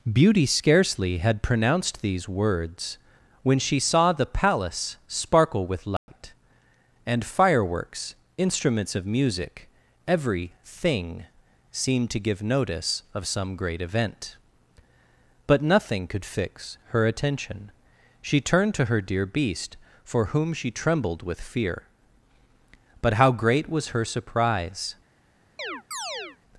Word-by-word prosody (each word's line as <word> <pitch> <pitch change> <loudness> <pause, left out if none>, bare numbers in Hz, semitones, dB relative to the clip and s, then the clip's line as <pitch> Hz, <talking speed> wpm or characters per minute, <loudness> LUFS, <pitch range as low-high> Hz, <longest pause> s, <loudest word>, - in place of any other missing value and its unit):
Beauty 165 - +6
scarcely 120 - +4
had 110 +2 +1
pronounced 125 +10 +1
these 95 -2 -3
words, 95 -4 -2 0.5
when 135 +1 +4
she 140 +1 +1
saw 165 +6 +5
the 130 -7 0
palace - - 0
sparkle 155 - +3
with 95 +1 -6
light; 95 -2 -8 0.7
and 120 -1 -1
fireworks, 115 - +1 0.2
instruments 150 - 0
of 100 -3 -3
music, 110 -4 -2 0.4
every 115 - 0
thing, 85 -2 -3 0.5
seemed 125 -3 0
to 115 - -2
give 105 -2 -3
notice 125 +1 -1
of 100 -3 -6
some 95 -1 -3
great 85 -1 -5
event: 105 +3 -4 1.1
but 145 0 +5
nothing 150 - +2
could 100 -2 -7
fix - - -7
her 115 -1 +3
attention; 110 -5 -3 0.5
she 145 - +2
turned 190 - +3
to 140 - +2
her 115 -2 +1
dear 95 0 -2
Beast, 110 - -3 0.3
for 115 -4 0
whom 155 +2 0
she 130 -5 -4
trembled 120 - -1
with - - -7
fear; - - -4 1.1
but 120 -2 +3
how 130 +3 +7
great 120 +6 +2
was 155 -2 -2
her 115 -2 -1
surprise! 115 -5 -2
115 Hz, 120 wpm, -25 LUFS, 95-145 Hz, 1.1 s, how